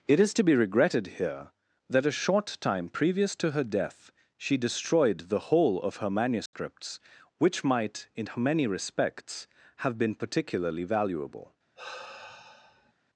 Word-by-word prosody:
It 140 - +6
is 205 +1 +6
to 230 - +4
be 165 - +6
regretted 115 -6 +2
here 70 +1 -4 0.4
that 130 +3 +3
a - - +3
short 205 +8 0
time 90 -3 -2
previous 190 - +1
to 170 - -1
her 150 0 0
death 115 - -4 0.3
she 140 - 0
destroyed 120 - +1
the 105 +6 -2
whole 165 +2 +5
of - - -4
her 105 - -3
manuscripts, 110 0 -4 0.4
which - - +2
might, 120 -6 -1
in 110 - -6
many 140 +5 +2
respects, 95 -6 -4 0.3
have 130 -4 -2
been 110 -3 0
particularly 90 - -3
valuable. 95 - -3
120 Hz, 135 wpm, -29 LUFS, 100-155 Hz, 0.4 s, It